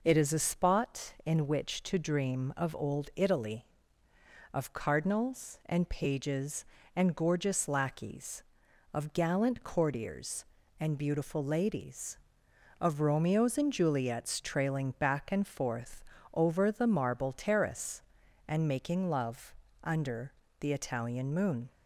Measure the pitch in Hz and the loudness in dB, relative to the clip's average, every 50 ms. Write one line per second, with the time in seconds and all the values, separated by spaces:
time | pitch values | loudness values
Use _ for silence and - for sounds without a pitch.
0 | - 165 160 156 151 143 160 156 - - - - - 180 190 208 247 - - - | 6 6 6 6 6 4 2 0 0 -2 0 4 4 6 6 4 2 0 -8 -14
1 | - - - - - - 165 160 147 139 151 139 - - - - - - - 185 | -14 -14 -16 -8 -2 2 2 2 2 2 0 0 0 -4 -8 -8 -4 -2 -2 -2
2 | 151 156 151 143 135 131 127 131 131 135 - - 175 165 160 - 151 143 143 147 | 0 2 0 2 2 0 0 -2 -2 -4 -2 -2 -4 -2 -2 -2 -2 0 0 -2
3 | 143 - - - 190 196 190 135 110 107 110 - - _ _ _ _ _ _ _ | -4 -6 0 0 2 2 2 0 0 -4 -6 -8 -10 _ _ _ _ _ _ _
4 | _ _ _ _ - - - - - - - 139 - - _ - - 156 147 156 | _ _ _ _ -20 -20 -20 -20 -18 -8 -6 -6 -6 -6 _ -4 0 2 2 2
5 | 156 190 202 214 240 262 254 - - - - - _ - 170 175 175 - - - | 2 2 0 0 0 -2 -4 -10 -14 -16 -16 -18 _ -2 0 0 2 0 -2 -2
6 | - 143 139 135 - 147 139 135 139 147 - - - - - - - - _ 180 | 0 -2 -2 0 -2 -2 -2 -2 -2 -4 -6 -10 -12 -12 -20 -20 -20 -8 _ 2
7 | 185 180 156 - 160 170 175 175 - 202 190 - - - 143 139 135 123 - - | 2 2 2 2 2 2 2 2 0 -2 0 0 -2 0 0 0 0 -2 -4 -8
8 | - 104 - - - - - - - _ _ _ _ _ _ _ _ _ - 147 | -10 -10 -10 -12 -12 -12 -14 -14 -16 _ _ _ _ _ _ _ _ _ -6 -4
9 | 147 156 _ - 170 165 180 196 220 254 240 - - - - 175 165 151 131 117 | -4 -2 _ 0 2 2 2 2 2 2 0 -2 -8 -2 0 2 2 2 2 -2
10 | 110 90 73 64 - - - - - - - _ _ _ _ - 156 156 151 139 | -6 -6 -8 -10 -10 -8 -10 -10 -12 -14 -20 _ _ _ _ -4 -2 -2 -2 0
11 | 147 143 147 147 135 - - 156 139 139 151 165 190 220 - - - 139 131 - | 0 0 0 0 -2 -4 -4 -4 -2 0 0 0 0 0 -2 -4 -8 -10 -12 -12
12 | - - - - - _ _ _ _ _ _ _ - - - - - 170 151 143 | -12 -12 -12 -14 -20 _ _ _ _ _ _ _ -20 -20 -8 -2 0 0 2 2
13 | 151 147 147 156 165 175 196 214 233 247 - 294 294 294 - - 175 160 147 135 | 2 4 4 4 4 4 4 4 4 2 2 2 0 0 2 4 4 4 4 2
14 | 127 123 117 117 - - - - - - - 147 135 139 135 139 135 135 127 - | 0 0 -2 -4 -4 -6 -6 -6 -6 -2 0 0 0 2 0 0 -2 -2 -2 0
15 | 147 135 139 147 - - 196 196 196 - - - 139 120 117 117 117 - - - | 2 2 2 0 -2 -2 0 0 0 -2 -2 -2 -2 -2 0 -4 -6 -12 -14 -16
16 | - - - - - - - - 160 170 160 185 196 214 208 - 247 233 208 151 | -16 -20 -20 -20 -20 -6 0 2 2 4 4 4 2 2 2 2 2 2 4 4
17 | 131 123 123 - 135 135 127 - - - 214 208 175 92 - - - - - - | 2 0 0 0 -2 -4 -4 -4 -2 0 2 2 2 0 -2 -8 -10 -10 -10 -12
18 | - _ _ - - - _ _ - - 156 160 160 151 131 131 - - 175 185 | -16 _ _ -20 -20 -20 _ _ -8 -2 0 0 2 2 0 -2 -2 -2 -2 0
19 | 190 180 156 131 120 117 120 - - - - - - - _ - - 147 160 160 | 0 0 0 0 -2 -2 -6 -10 -16 -18 -20 -20 -20 -20 _ -10 -4 -2 0 0
20 | 147 135 117 113 123 139 _ _ _ _ _ _ - 147 143 135 - - 127 120 | 0 -2 -4 -4 -6 -10 _ _ _ _ _ _ -4 -2 -2 -2 -4 -4 -4 -2
21 | 117 120 120 127 131 135 147 175 202 196 143 117 123 131 _ _ _ | -2 -2 -2 -2 -2 -2 0 0 0 0 0 -2 -4 -10 _ _ _